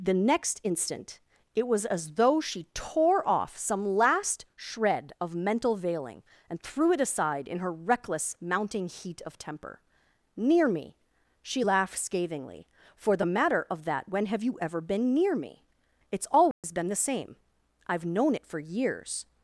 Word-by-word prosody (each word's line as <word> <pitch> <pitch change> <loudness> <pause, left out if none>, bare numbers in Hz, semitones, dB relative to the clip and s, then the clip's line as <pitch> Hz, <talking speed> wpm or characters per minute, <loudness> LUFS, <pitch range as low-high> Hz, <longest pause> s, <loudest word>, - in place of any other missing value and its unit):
The 190 0 +2
next 265 - +3
instant 175 -6 -3 0.3
it 220 +3 0
was 225 -2 +1
as 165 -9 -4
though 260 - +5
she 185 - -6
tore 335 +5 +2
off - - +1
some 205 -2 -2
last 235 - +3
shred 210 -10 -1
of 175 -1 -5
mental 220 +6 +1
veiling 170 - -5 0.3
and 170 - -8
threw 315 - +1
it 360 - +2
aside 150 - 0
in 175 - -6
her 180 0 -3
reckless 170 -1 -1
mounting 190 +3 -2
heat 175 0 -12
of 160 - -13
temper. 150 0 -12 0.6
"Near 315 +7 +5
me!" - - -3 0.5
she 260 - -1
laughed 190 -3 +2
scathingly, 170 -7 -4 0.3
"For 205 -3 +2
the 200 - +1
matter 240 - +2
of 170 -5 -6
that 165 +5 -3
when 200 +2 -1
have 220 0 -2
you 255 +1 -2
ever 170 -1 -4
been 225 - 0
near 370 +5 +4
me? - - -7 0.5
It's 200 -1 -4
always 285 - +4
been 175 +1 -3
the 205 - +2
same. 270 -3 -3 0.5
I've 175 -1 -2
known 230 - +2
it - - -5
for 165 - -8
years. 190 - -4
200 Hz, 165 wpm, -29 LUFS, 170-245 Hz, 0.6 s, though